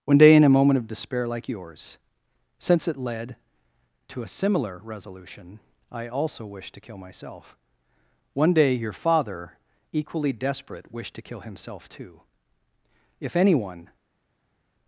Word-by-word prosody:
One 140 0 +6
day, 155 +1 +11
in 155 -1 +9
a 145 - +7
moment 135 0 +5
of 120 -3 -5
despair 120 +2 -5
like 120 0 -7
yours, 90 - -11 0.6
since 175 -3 +1
it 160 -4 -3
led 120 -1 -7 0.7
to 125 - -9
a - - -12
similar 135 - -2
resolution, 95 -2 -15 0.3
I 120 -1 -8
also 135 0 -5
wished 100 -3 -13
to 100 - -18
kill 110 -2 -16
myself; 95 -1 -16 0.8
one 155 +5 +3
day 150 -6 +4
your 115 -4 -5
father, 100 - -2 0.3
equally 150 -1 -3
desperate, 135 +3 -7
wished 115 0 -10
to - - -12
kill - - -13
himself - - -12
too. - - -17 1.0
If - - -7
anyone 110 - +1
120 Hz, 140 wpm, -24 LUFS, 105-145 Hz, 1.0 s, day